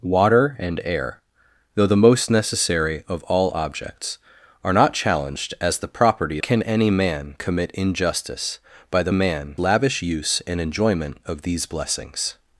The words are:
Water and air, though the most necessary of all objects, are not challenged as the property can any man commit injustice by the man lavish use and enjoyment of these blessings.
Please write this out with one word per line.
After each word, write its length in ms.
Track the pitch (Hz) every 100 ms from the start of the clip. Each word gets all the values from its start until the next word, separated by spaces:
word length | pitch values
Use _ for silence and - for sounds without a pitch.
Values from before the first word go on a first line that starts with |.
Water 540 | 90 92 104 117 135 -
and 240 | 87 82
air, 380 | - 82 64 - _ _ _ _ _
though 100 | -
the 120 | 101 101
most 340 | 113 127 -
necessary 760 | 110 107 - - 85 78 78 -
of 160 | 87
all 260 | - 92 95
objects, 640 | 80 78 - - - - - _ - _ _
are 80 | 95
not 220 | 95 143
challenged 580 | - 117 80 69 69 - -
as 180 | 87 -
the 160 | -
property 440 | - 117 - 80 76
can 260 | - 117
any 280 | 107 110 107
man 460 | 95 95 76 71 73
commit 320 | - 87 87
injustice 880 | - 95 90 87 - - - - - _ - _
by 100 | 92
the 120 | 90
man 460 | 95 95 78 73 73
lavish 420 | 90 110 135 -
use 400 | 87 80 76 - -
and 120 | 85
enjoyment 600 | 80 78 110 90 73 71 -
of 160 | 80
these 240 | 87 85 -
blessings. 680 | 80 78 - - - - - _